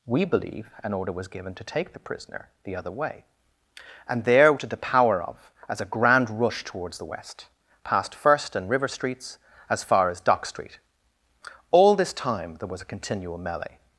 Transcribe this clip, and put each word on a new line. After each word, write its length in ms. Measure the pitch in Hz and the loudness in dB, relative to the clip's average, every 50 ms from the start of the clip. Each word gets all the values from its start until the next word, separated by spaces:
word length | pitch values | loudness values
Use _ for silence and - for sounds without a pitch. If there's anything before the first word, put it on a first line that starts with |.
| _ | _
We 200 | 117 117 135 196 | 0 0 0 2
believe 440 | 175 - 101 90 - - - 107 - - - - | 2 2 0 0 -2 -10 -12 -14 -14 -18 -10 -6
an 100 | 107 101 | -6 -4
order 180 | 92 95 98 | -4 -4 -4
was 160 | 87 90 92 | -6 -6 -8
given 260 | 92 - 95 92 95 92 | -10 -12 -12 -12 -12 -12
to 80 | - - | -12 -14
take 300 | - - 151 180 - - | -6 -6 -6 -6 -6 -12
the 60 | - | -18
prisoner 500 | _ - - - - - - - - _ _ _ _ | _ -10 -12 -12 -10 -14 -14 -14 -14 _ _ _ _
the 120 | 101 92 | -10 -8
other 160 | 90 85 90 | -8 -8 -8
way, 320 | 92 123 156 135 - 104 _ _ _ _ _ _ _ _ _ _ _ - - - - - - | -8 -6 -8 -8 -8 -12 _ _ _ _ _ _ _ _ _ _ _ -20 -20 -20 -20 -18 -8
and 160 | - 123 120 104 | -6 -4 -2 2
there 320 | 123 120 131 147 156 147 | 6 8 8 8 8 6
to 120 | 131 - | 4 -4
the 100 | 113 113 | -10 -8
power 440 | - - - - 127 123 113 101 87 | -8 -6 2 4 4 4 4 2 0
of 280 | 85 - - - - _ _ _ - - | -2 -8 -12 -16 -20 _ _ _ -10 -10
as 120 | 107 - | -8 -8
a 40 | 104 | -6
grand 440 | 98 - 110 117 120 127 127 127 110 | -6 -2 2 6 6 6 6 4 0
rush 340 | 110 110 120 110 - - - | -2 0 0 0 0 -4 -10
towards 360 | - - 95 87 87 - - | -10 -10 -8 -8 -8 -10 -12
the 60 | 87 | -12
West, 420 | 78 - - - - - - - _ _ _ _ _ _ _ _ | -12 -12 -12 -12 -18 -20 -20 -20 _ _ _ _ _ _ _ _
past 300 | - 110 98 - - - | -2 -2 0 -2 -4 -14
First 420 | - - 147 147 143 - - - | 2 4 4 4 4 2 -6 -6
and 140 | 95 92 92 | -6 -2 0
River 180 | 123 135 135 127 | 0 0 0 -4
Streets, 500 | - - - 127 127 - - - - _ _ _ _ - - _ | -4 -6 -6 -6 -6 -8 -12 -18 -18 _ _ _ _ -20 -4 _
as 160 | 113 - - | -4 -4 0
far 260 | - 117 98 92 90 | 2 4 4 4 2
as 100 | 87 - | 0 0
Dock 260 | _ - 98 - - | _ 2 2 2 -2
Street. 340 | - - - - - - _ _ _ _ _ _ _ _ _ _ _ _ _ - - - - _ _ | -12 -12 -12 -14 -14 -18 _ _ _ _ _ _ _ _ _ _ _ _ _ -20 -20 -20 -20 _ _
All 240 | - 175 196 208 208 | 6 8 8 8 6
this 180 | 196 180 - - | 4 0 -2 -4
time 420 | - - 131 113 95 82 85 80 80 | -6 -4 -4 -4 -4 -6 -10 -10 -10
there 80 | 107 95 | -10 -10
was 140 | 95 90 | -10 -10
a 40 | - | -10
continual 520 | - - 98 - - 113 101 90 87 85 85 | -12 -12 -12 -8 -8 -6 -6 -6 -8 -8 -8
melee. 420 | 90 87 85 80 - - - _ _ _ _ | -6 -6 -6 -6 -8 -10 -14 _ _ _ _